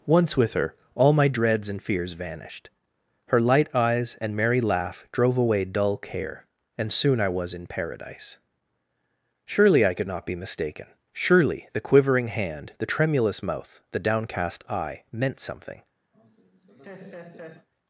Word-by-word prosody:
Once 165 +1 +4
with 120 -5 +2
her, - - -2 0.2
all 145 - +6
my 145 -2 +5
dreads 115 -5 +1
and 100 -1 -7
fears 90 -4 -3
vanished. 80 -3 -12 0.6
Her 120 - +4
light 130 +6 +3
eyes 120 -1 +1
and 110 -1 -5
merry 115 +4 +2
laugh 90 -6 -2
drove 125 0 +2
away 110 -5 +2
dull 100 +2 -1
care, - - -9 0.3
and 110 0 -4
soon 135 -3 +2
I 100 - +2
was 90 -1 -4
in 90 0 -12
Paradise. - - -9 1.1
Surely 205 -2 +6
I 95 - +2
could 90 - -5
not 90 -3 -7
be 90 0 -5
mistaken! 85 -4 -5 0.3
Surely 180 -1 +3
the - - -3
quivering 135 -3 +4
hand, 95 -10 -6
the - - -4
tremulous 150 -7 +1
mouth, - - -7
the - - -3
downcast 110 -6 -2
eye, - - -5
meant 130 +3 -3
something! - - -8
110 Hz, 145 wpm, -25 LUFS, 95-130 Hz, 1.1 s, all